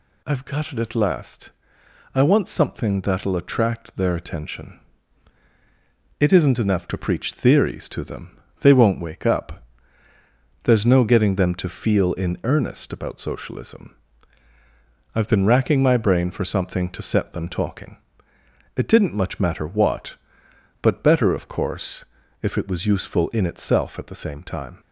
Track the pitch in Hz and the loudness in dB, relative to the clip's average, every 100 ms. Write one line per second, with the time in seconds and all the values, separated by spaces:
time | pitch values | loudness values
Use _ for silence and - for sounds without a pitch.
0 | _ _ - 139 - 143 151 120 113 117 | _ _ -6 -6 -4 -6 -6 -6 -4 0
1 | 101 64 - - - _ _ _ _ _ | 0 -2 -10 -16 -20 _ _ _ _ _
2 | _ 131 143 208 180 - 135 - 113 98 | _ 0 2 2 0 -2 -2 0 -2 0
3 | 95 92 98 92 - - 113 113 - - | 0 -2 -2 -4 -4 -2 -2 -2 -10 -4
4 | 92 85 - 78 76 - 87 - _ _ | -2 -2 -6 -8 -8 -12 -14 -18 _ _
5 | _ _ _ _ _ _ _ _ _ _ | _ _ _ _ _ _ _ _ _ _
6 | _ _ 147 185 147 123 98 90 - 90 | _ _ 4 6 4 2 0 -2 -4 -6
7 | - 85 - - 120 143 78 - - - | -2 -2 -4 0 4 4 2 -4 -10 -8
8 | 71 67 - - _ _ 139 131 110 76 | -8 -10 -14 -20 _ _ 6 8 6 4
9 | 82 80 117 90 - - - _ _ _ | -8 -2 0 0 -4 -18 -18 _ _ _
10 | _ _ _ _ _ _ - 113 110 131 | _ _ _ _ _ _ 2 2 6 4
11 | 113 117 104 95 90 87 85 - 113 104 | 6 4 4 2 0 0 -8 -4 0 2
12 | 90 85 92 87 113 151 87 - - - | 2 0 -2 -2 -2 0 -2 -6 -10 -8
13 | 76 - - 67 - 50 - - - _ | -8 -8 -8 -8 -10 -12 -12 -16 -20 _
14 | _ _ _ _ _ _ _ _ _ _ | _ _ _ _ _ _ _ _ _ _
15 | _ 113 107 101 98 127 127 139 135 123 | _ -4 0 2 4 2 2 2 2 2
16 | 110 87 87 - 92 98 87 92 90 - | 2 2 0 -2 -2 -2 -2 -2 -4 -4
17 | - 104 - 85 82 - 82 - - - | -2 -2 -2 -8 -6 -4 -6 -6 -18 -18
18 | _ _ _ _ _ _ _ - 120 226 | _ _ _ _ _ _ _ -6 2 4
19 | 208 101 92 - 90 80 80 107 95 57 | 4 0 -4 0 -2 -2 -4 0 0 0
20 | - - _ _ _ _ _ _ 113 98 | -10 -18 _ _ _ _ _ _ 0 2
21 | 147 160 104 80 - - 71 - - - | 2 4 2 0 -4 -4 -4 -4 -10 -10
22 | - _ _ _ 101 - 98 90 104 98 | -16 _ _ _ -4 -4 -4 -2 0 0
23 | - 90 82 113 90 - - 110 71 - | 0 0 0 0 -2 -4 0 0 0 -10
24 | - - 80 73 - 82 65 92 _ | -12 -10 -8 -10 -10 -10 -10 -16 _